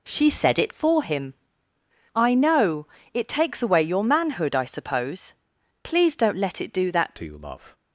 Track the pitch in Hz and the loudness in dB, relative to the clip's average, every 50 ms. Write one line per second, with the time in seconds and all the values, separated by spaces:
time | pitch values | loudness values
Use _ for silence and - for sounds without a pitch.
0 | _ - - - 294 302 - - - 135 123 - - - - - - 311 330 320 | _ -6 -2 2 2 2 2 4 2 2 2 2 0 -2 -4 -2 0 2 2 2
1 | - - 151 139 139 135 - _ _ _ _ _ _ _ _ _ _ _ _ _ | 0 -2 -4 -4 -4 -8 -12 _ _ _ _ _ _ _ _ _ _ _ _ _
2 | _ _ _ 220 233 247 247 254 277 311 330 302 226 175 156 151 151 _ - - | _ _ _ 0 2 4 4 4 4 4 4 4 2 2 0 -4 -8 _ -20 -20
3 | _ _ _ 247 226 - - 285 320 262 - - 247 202 185 165 156 160 180 190 | _ _ _ -4 -4 -2 0 -2 -2 -2 -2 -4 0 2 2 2 2 2 0 0
4 | 214 233 285 320 339 320 254 175 165 143 - 131 127 - - 147 - - 139 127 | 0 0 0 0 0 -2 -2 -2 -2 0 0 -2 -4 -4 -8 -10 -6 -4 -4 -2
5 | 123 135 165 185 - - - _ _ _ _ _ _ _ _ _ _ - - 349 | -2 -4 -6 -8 -10 -10 -12 _ _ _ _ _ _ _ _ _ _ -2 2 2
6 | 349 330 - - 233 214 202 196 202 180 - - - - - 185 185 180 165 170 | 2 2 2 2 0 0 2 0 -4 -4 -4 -8 -8 -4 -2 -2 -2 0 0 0
7 | 160 - _ - 90 76 76 73 73 71 67 67 - - - _ _ _ | 0 -2 _ -12 -12 -12 -12 -14 -14 -14 -14 -14 -16 -20 -20 _ _ _